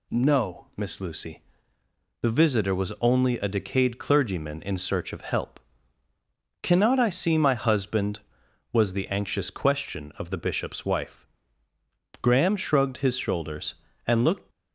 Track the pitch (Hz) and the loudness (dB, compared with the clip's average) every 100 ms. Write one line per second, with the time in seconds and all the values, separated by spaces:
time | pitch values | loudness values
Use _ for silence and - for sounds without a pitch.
0 | _ 117 135 143 101 87 - - 101 - | _ 2 4 4 2 -6 -14 -6 -6 -4
1 | 92 78 82 80 _ _ _ _ _ _ | -4 -6 -10 -14 _ _ _ _ _ _
2 | _ _ 117 120 160 127 98 95 92 - | _ _ 0 4 4 4 2 0 -2 0
3 | 120 127 127 123 101 98 - 131 127 110 | 2 4 2 0 -2 -2 -2 0 0 -2
4 | - 147 120 90 76 76 - 92 - 95 | 2 2 2 -2 -4 -6 -4 -4 0 -2
5 | - - - 113 - - _ _ _ _ | -2 -10 -4 -4 -4 -14 _ _ _ _
6 | _ _ _ _ _ _ - 180 214 262 | _ _ _ _ _ _ 0 2 4 2
7 | 233 - 170 160 151 123 117 107 95 110 | 0 0 0 2 2 2 0 0 0 -2
8 | 101 104 _ _ _ _ _ 117 101 95 | -2 -4 _ _ _ _ _ 0 2 0
9 | - 101 101 - - - 135 139 - 80 | -4 -4 -2 -4 -6 -2 0 0 -6 -10
10 | 73 - 87 90 92 - 82 - 98 90 | -12 -10 -6 -4 -4 -4 -8 -6 -2 -2
11 | 71 - _ _ _ _ _ _ _ _ | -4 -14 _ _ _ _ _ _ _ _
12 | _ - 123 123 175 208 - 139 135 127 | _ -2 2 4 4 0 0 2 2 0
13 | 135 123 - 90 80 76 - - _ _ | -2 0 -2 -2 -4 -6 -8 -12 _ _
14 | - 117 127 196 _ _ _ | -2 2 2 0 _ _ _